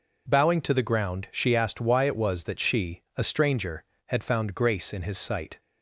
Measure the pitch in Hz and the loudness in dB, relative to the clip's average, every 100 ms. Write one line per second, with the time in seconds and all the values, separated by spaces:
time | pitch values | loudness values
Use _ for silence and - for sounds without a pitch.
0 | _ _ - 139 156 170 - 131 117 113 | _ _ 0 4 4 2 2 0 2 0
1 | 98 92 - - 123 117 113 - 117 123 | 0 -4 -6 -2 2 2 0 -2 2 2
2 | 139 110 104 90 - 95 - 117 87 85 | 2 0 0 0 -4 -2 0 0 -2 -8
3 | _ - 123 - 147 131 95 80 _ _ | _ -4 -2 2 2 0 -4 -8 _ _
4 | _ 123 - 117 107 92 120 98 - 98 | _ -6 0 -2 -2 0 0 2 -2 -2
5 | 87 95 - 90 78 - _ _ | -2 0 0 -2 -6 -14 _ _